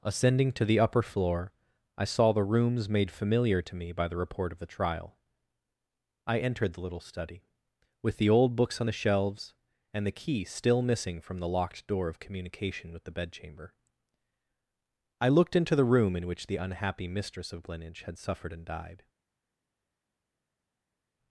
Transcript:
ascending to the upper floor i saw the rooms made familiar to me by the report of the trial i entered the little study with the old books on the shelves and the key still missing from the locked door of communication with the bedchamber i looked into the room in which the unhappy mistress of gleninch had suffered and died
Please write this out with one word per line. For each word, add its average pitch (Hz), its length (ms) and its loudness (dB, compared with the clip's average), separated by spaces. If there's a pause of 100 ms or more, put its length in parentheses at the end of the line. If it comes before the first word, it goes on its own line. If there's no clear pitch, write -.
ascending 127 500 4
to - 120 0
the 107 140 4
upper 113 240 4
floor 87 500 -2 (420)
i 101 100 -2
saw 110 280 4
the 104 100 2
rooms 117 460 2
made 101 220 2
familiar 107 500 2
to - 140 -12
me 87 160 -8
by 85 160 -2
the 87 100 -4
report 90 340 -4
of 82 60 -14
the 85 80 -10
trial 82 500 -4 (1080)
i 117 140 0
entered 110 340 0
the 90 80 -10
little 87 180 -6
study 85 440 -10 (580)
with 113 160 0
the 104 120 4
old 120 260 6
books 120 260 0
on 113 60 0
the 110 80 -2
shelves 101 640 0 (380)
and 104 140 -2
the 98 40 0
key 117 340 -4
still 123 360 0
missing 110 380 -2
from 90 200 -10
the 87 80 -4
locked 87 380 -2
door 92 220 -2
of 78 120 -8
communication 90 720 -8
with 82 100 -14
the 82 80 -12
bedchamber 82 640 -12 (1400)
i 123 80 2
looked 160 280 4
into 165 200 4
the 139 80 6
room 117 320 6
in 87 120 -4
which - 200 -6
the 98 80 -4
unhappy 92 540 -6
mistress 95 420 -8
of 87 120 -12
gleninch 82 400 -12
had 87 140 -12
suffered 90 360 -6
and 82 120 -14
died 82 380 -12 (2250)